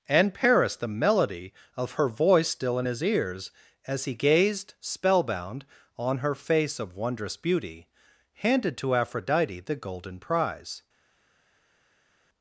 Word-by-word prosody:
And 180 +7 +5
Paris, 245 +5 +4
the 120 - -6
melody 105 - +1 0.2
of 125 -1 -5
her 150 -3 +1
voice 160 - +4
still 125 -4 -1
in 125 - -2
his 125 +4 -3
ears, 95 - -1 0.4
as 135 0 -3
he 135 - -4
gazed 190 - +3
spellbound 135 - 0 0.3
on 130 +3 -2
her 145 +2 -1
face 155 +1 0
of 95 -5 -8
wondrous 110 -2 -4
beauty, 115 - -3 0.5
handed 240 - +1
to 130 -2 0
Aphrodite 130 - 0
the 125 +12 -4
golden 95 -6 -11
prize. 165 - -3
135 Hz, 130 wpm, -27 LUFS, 110-165 Hz, 0.5 s, And